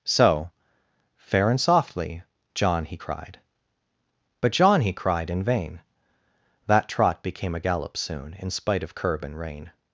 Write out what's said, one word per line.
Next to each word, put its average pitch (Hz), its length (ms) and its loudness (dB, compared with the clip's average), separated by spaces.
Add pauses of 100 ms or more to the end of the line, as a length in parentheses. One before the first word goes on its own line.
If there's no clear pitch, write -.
So, 85 460 2 (640)
"Fair 101 340 2
and 127 120 0
softly," 87 600 0 (320)
John 85 300 0
he - 120 -12
cried, - 460 -10 (1000)
But 120 120 2
John 185 300 6
he 98 100 0
cried 85 380 -2
in 92 120 -2
vain; 95 380 -2 (880)
That 107 200 4
trot 92 360 2
became 90 320 -4
a 85 60 -4
gallop 87 380 -2
soon, 76 420 -8
In 95 120 -6
spite 95 320 -2
of - 120 -12
curb 82 280 -2
and 73 160 -10
rein. 78 320 -10 (220)